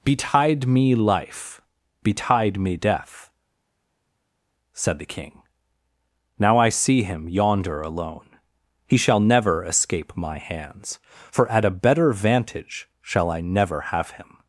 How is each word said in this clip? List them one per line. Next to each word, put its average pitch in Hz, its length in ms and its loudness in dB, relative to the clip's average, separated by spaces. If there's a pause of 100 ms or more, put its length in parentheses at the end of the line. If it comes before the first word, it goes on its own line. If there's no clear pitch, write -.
"Betide 143 600 2
me 127 300 4
life, - 680 -2 (400)
betide 107 580 0
me 92 160 -2
death," - 560 -4 (1400)
said 76 260 -4
the 80 120 -14
king; - 300 -14 (960)
"now 110 220 6
I 113 100 4
see 131 320 0
him 85 260 -6
yonder 92 540 0
alone, 80 540 -10 (500)
he 131 100 2
shall 117 240 4
never 107 440 2
escape - 520 -4
my 78 220 -8
hands, 80 640 -12 (320)
for 127 180 2
at 113 160 2
a 92 140 0
better 147 320 4
vantage 107 760 -2 (140)
shall 85 300 -2
I 82 100 -6
never 87 400 0
have - 300 -4
him." - 260 -20 (100)